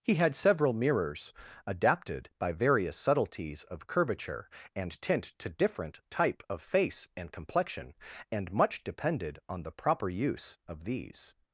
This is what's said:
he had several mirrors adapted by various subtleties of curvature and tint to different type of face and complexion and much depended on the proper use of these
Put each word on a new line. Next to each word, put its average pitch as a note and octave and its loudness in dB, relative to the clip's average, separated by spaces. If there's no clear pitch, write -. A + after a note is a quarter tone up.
he A3 4
had D#3 4
several D3+ 6
mirrors A2 0
adapted G2+ 2
by F2 0
various G2+ 2
subtleties G2 0
of F2 -10
curvature A2 -2
and F#2 -4
tint - 0
to - -8
different E2+ -2
type D#3 0
of G2 -4
face - 0
and F2 -10
complexion E2 -4
and F#2+ -4
much B2 0
depended F#2 -4
on F2+ -6
the - -8
proper D3 0
use G#2 -2
of D#2+ -10
these E2+ -8